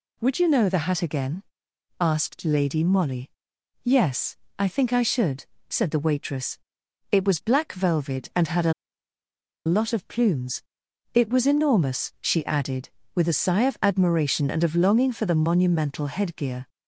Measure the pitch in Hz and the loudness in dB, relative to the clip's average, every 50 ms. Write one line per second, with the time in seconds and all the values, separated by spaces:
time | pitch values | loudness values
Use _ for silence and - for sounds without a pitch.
0 | _ _ _ _ 220 254 262 - 349 330 294 254 214 185 175 165 151 170 185 - | _ _ _ _ -2 -2 0 2 2 2 4 2 2 2 2 0 0 -2 -2 -2
1 | 180 156 - 143 131 131 156 190 _ _ _ _ _ _ _ _ _ _ _ _ | -2 -2 -2 -4 -2 -4 -6 -8 _ _ _ _ _ _ _ _ _ _ _ _
2 | 175 165 156 151 - - - - - 160 147 147 143 139 147 156 165 175 190 196 | 0 0 0 -2 -4 -8 -10 -6 -2 0 0 0 0 0 0 0 0 2 2 0
3 | 170 139 131 123 127 _ _ _ _ _ _ _ _ _ _ _ _ 247 262 262 | 0 -2 -4 -8 -10 _ _ _ _ _ _ _ _ _ _ _ _ 0 2 2
4 | 196 143 127 - - - - _ - - _ - 202 185 - - 262 226 247 247 | 2 2 0 -4 -6 -8 -10 _ -20 -20 _ -4 -4 -2 0 0 0 0 0 0
5 | 240 - - - 214 151 135 139 - _ - - - _ - - 220 151 156 151 | 0 0 0 0 0 0 0 -4 -10 _ -20 -20 -14 _ -4 -2 -2 0 0 0
6 | 147 160 151 143 - - 139 131 - - - _ _ _ _ _ _ _ _ _ | 0 0 -2 -2 -4 -6 -6 -6 -6 -8 -12 _ _ _ _ _ _ _ _ _
7 | _ _ - 196 185 202 185 - _ 214 247 294 320 _ - 190 190 180 165 156 | _ _ 0 0 2 0 -2 0 _ 0 0 0 0 _ -4 0 0 2 2 0
8 | 143 - 131 131 - - _ 180 170 160 165 175 165 165 156 _ _ _ _ _ | 0 -2 -4 -6 -6 -4 _ 0 0 0 0 0 0 0 -2 _ _ _ _ _
9 | _ _ _ _ _ _ _ _ _ _ _ _ _ 160 175 202 220 - - 202 | _ _ _ _ _ _ _ _ _ _ _ _ _ 0 0 2 0 0 -4 -4
10 | _ _ - 240 240 220 160 127 123 123 - - _ _ _ _ _ _ _ _ | _ _ -2 0 2 2 2 0 -4 -6 -8 -10 _ _ _ _ _ _ _ _
11 | _ _ _ 240 233 226 240 254 220 277 294 294 302 302 254 190 147 131 131 - | _ _ _ 0 2 2 0 0 2 2 2 2 2 2 2 2 2 0 -2 -4
12 | - - _ _ - - - 170 - 170 160 147 135 - 131 131 131 - _ - | -8 -10 _ _ -6 -2 -2 -2 -2 0 -2 -2 -2 -2 -4 -6 -8 -10 _ -20
13 | - - _ 180 165 165 156 - - 185 175 196 240 269 - - - 202 196 202 | -20 -6 _ 0 0 0 0 -2 0 0 2 2 0 0 0 0 -2 0 2 2
14 | 180 175 170 165 151 139 - - 147 139 - 160 170 160 160 170 175 190 214 233 | 2 2 2 2 0 0 0 0 0 0 0 0 0 0 2 2 2 4 4 2
15 | 262 262 226 - 220 170 165 156 156 165 175 180 185 180 175 156 156 147 - - | 2 0 -2 -2 -2 0 2 2 2 2 2 2 4 2 2 2 0 -2 -4 -4
16 | 147 143 - 190 208 170 - - 151 131 123 127 131 _ _ _ _ | -6 -6 -2 -4 -4 -4 -4 -6 -6 -6 -6 -8 -10 _ _ _ _